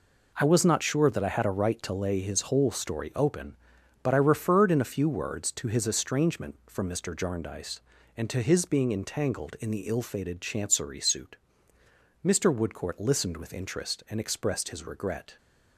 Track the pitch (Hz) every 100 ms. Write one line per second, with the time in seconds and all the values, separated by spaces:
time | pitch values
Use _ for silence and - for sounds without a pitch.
0 | _ _ _ - 143 170 180 151 - 147
1 | 147 107 95 - 107 95 107 113 - 95
2 | 98 98 98 98 - 135 135 - - 76
3 | 76 - 147 - 69 - _ _ _ _
4 | 127 131 143 151 - 180 208 156 117 -
5 | 156 107 69 76 - - 117 120 107 104
6 | - 131 165 - 104 - _ - 92 87
7 | - 78 90 87 76 76 76 - _ _
8 | _ - 113 131 120 180 - 147 127 98
9 | 95 - 147 104 76 - 113 107 - 117
10 | 120 104 90 87 - 110 101 - 71 69
11 | - - 65 - _ _ _ _ _ _
12 | _ _ 170 196 190 120 110 - 90 -
13 | 107 139 98 80 82 - 95 - - -
14 | - 110 - - 104 90 - - 85 73
15 | 98 76 - - _ _ _